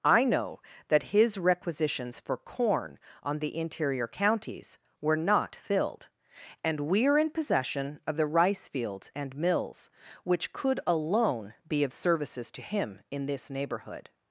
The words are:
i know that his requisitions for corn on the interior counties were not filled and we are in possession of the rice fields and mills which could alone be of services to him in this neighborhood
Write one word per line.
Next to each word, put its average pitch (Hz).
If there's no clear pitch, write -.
i 180
know 117
that -
his 214
requisitions 165
for 131
corn 123
on 147
the 151
interior 143
counties 202
were 156
not 165
filled 139
and 156
we 190
are 285
in 311
possession 147
of 151
the 151
rice 170
fields 107
and 143
mills 143
which -
could 262
alone 156
be 147
of 131
services 151
to -
him 139
in 139
this 139
neighborhood 123